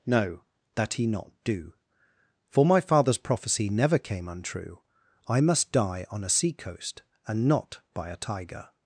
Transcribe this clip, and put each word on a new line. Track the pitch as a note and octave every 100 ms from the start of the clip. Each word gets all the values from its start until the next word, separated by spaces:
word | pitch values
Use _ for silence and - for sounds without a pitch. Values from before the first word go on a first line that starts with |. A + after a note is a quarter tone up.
No; | - A#2+ G2 E2 _ _ _
that | - G#2+
he | - A2+
not | G#2 - _
do. | - G2 D2+ _ _ _ _ _ _ _ _
For | -
my | D3+ F#3
father's | - D#3 C3 -
prophecy | - B2 - - G#2
never | G#2 D3 E3
came | - F#2+ F2
untrue. | F2 F2+ F2+ F2 F2+ _ _ _ _ -
I | A#2+
must | D#3 E3 -
die | C3 G2 F#2 F#2
on | G#2
a | F#2+
sea | - E3+
coast, | - - F2 - - _ _ -
and | A2 B2+
not | C#3+ - - _
by | - E2+
a | F2
tiger." | - G2+ F2 - - _